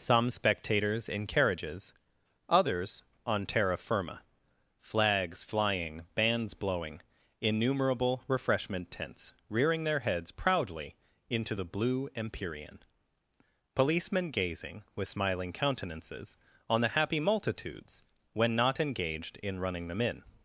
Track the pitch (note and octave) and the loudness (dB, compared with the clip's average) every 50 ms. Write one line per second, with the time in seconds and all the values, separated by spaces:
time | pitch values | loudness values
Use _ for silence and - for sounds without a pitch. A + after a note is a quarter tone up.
0 | - - B2 A#2 A#2 B2 - - - A2 G#2 - - - A2 G#2 G2+ G#2 G#2+ A2+ | 6 6 6 6 6 2 -2 2 2 2 2 2 0 0 2 2 4 2 0 0
1 | - - - G#2 G#2+ - - D3+ C#3 A2+ F#2 E2 - D#2 D#2+ F#2+ - - - _ | -2 -2 -4 -4 -4 0 2 4 4 4 2 0 -4 -6 -6 -6 -10 -12 -16 _
2 | _ _ _ _ _ _ _ _ _ - - F#3 F#3 C#3 F#2+ F2 F#2 F#2+ - - | _ _ _ _ _ _ _ _ _ 4 4 4 4 4 0 -2 -2 -4 -6 -8
3 | _ _ _ _ _ A#2+ A2 G2+ G2+ - - A#2 G#2 F#2 F2+ - - - A#2 G2+ | _ _ _ _ _ 0 0 0 0 2 2 2 4 4 2 -2 0 0 0 0
4 | F2 D#2 - - _ _ _ _ _ _ _ _ _ _ _ _ - - - A2 | 0 -4 -8 -12 _ _ _ _ _ _ _ _ _ _ _ _ -14 -2 2 4
5 | G#2+ G#2+ G2+ G2 F#2 E2+ E2 - - - - G#2+ G#2+ G2+ G2 F2+ E2+ D#2+ D#2 D#2 | 6 6 6 4 2 -2 -4 -10 -10 -2 2 2 4 4 2 0 -2 -4 -6 -10
6 | E2 _ _ - A2 A2+ A#2 A#2 A2+ G2+ - - G#2 G2 F#2 F2 E2 D#2 D2+ D#2+ | -12 _ _ 2 2 2 2 2 -2 -4 -4 -4 -2 -2 0 -2 -4 -6 -8 -14
7 | - _ _ _ _ _ _ _ - A2 G#2+ A2 A2+ B2+ C#3 C#3 C3+ C3+ C3 A#2 | -18 _ _ _ _ _ _ _ 0 2 2 4 2 2 2 2 2 0 2 2
8 | B2+ B2+ B2+ B2 - - C3+ B2+ - - G#2+ F#2+ - - G2 F2+ F2+ _ - - | 2 0 0 -2 -2 -2 -2 -2 2 0 0 0 0 -4 -4 -4 -4 _ -8 -8
9 | E2 C2+ - - - - - _ _ _ G#2 A2+ C3+ D#3+ E3 D#3+ D#3+ D#3 D#3 C#3+ | -8 -8 -8 -10 -12 -12 -12 _ _ _ 0 0 2 2 0 0 -2 -2 -2 0
10 | - A#2+ F#2 F2 E2 - - - - F#3 F#3+ F3 C3 F#2 E2+ D#2+ D2 C2+ - _ | 0 0 0 0 -4 -8 -12 -2 0 2 2 2 0 -2 -6 -10 -10 -12 -14 _
11 | _ _ _ _ _ _ B2 A2+ A2+ - A2+ G2 F#2 F2 - G2 A2+ B2+ B2+ C3 | _ _ _ _ _ _ -4 -2 -2 -2 -2 -4 -4 -4 -2 0 0 0 0 -2
12 | C#3 - _ A#2 A2 A2 - - G2+ E2+ D#2 D2+ D2+ - - - - _ _ _ | -4 -6 _ -6 -6 -6 -6 -6 -6 -6 -6 -8 -12 -14 -16 -20 -20 _ _ _
13 | _ _ _ _ _ _ _ _ _ _ _ _ _ _ _ - C3 C#3+ E3 E3+ | _ _ _ _ _ _ _ _ _ _ _ _ _ _ _ 2 2 4 2 0
14 | - - G3+ F#3 F3+ E3 B2+ G#2 F#2 F2 E2 - - D2+ F2 G#2 - _ _ - | 0 0 0 -2 -2 0 -2 0 0 0 -2 -6 -10 -10 -12 -14 -16 _ _ -4
15 | G2 - - G2+ G2 G2 F#2 F2+ F#2 F2+ F2 - D3 C#3+ C3 - - F2 D#2+ D#2+ | -4 -4 -2 0 2 2 2 0 -2 -6 -4 -2 0 0 0 -2 -6 -8 -8 -10
16 | - - - - A2 - - _ _ _ _ _ _ - A#2 A#2 A#2 A2+ - D#3 | -10 -12 -12 -12 -12 -14 -16 _ _ _ _ _ _ 2 2 4 4 4 2 2
17 | D#3 - E3 D#3 D3+ F#3+ A3 G#3 - - - - - E2 C2 G1+ - - - - | 2 2 0 0 2 2 0 2 0 -4 -4 -4 -8 -10 -10 -10 -14 -16 -18 -20
18 | _ _ _ _ _ _ _ G#2 A2+ A#2 A2+ A#2 A#2+ C3 C3 - D#3 D3 A#2+ - | _ _ _ _ _ _ _ 2 2 2 4 4 2 2 2 0 -2 -2 -2 -2
19 | F2 D#2+ D#2+ D#2 D#2 - - - - G2+ F#2+ F#2 F2+ F#2 F2+ F2 E2+ E2+ E2+ G#2 | -4 -4 -4 -6 -8 -12 -14 -8 -6 -6 -4 -2 -2 -2 -2 -4 -4 -4 -2 0
20 | A#2+ A2 D2+ B1 - - - - | 0 0 -2 -4 -14 -20 -20 -20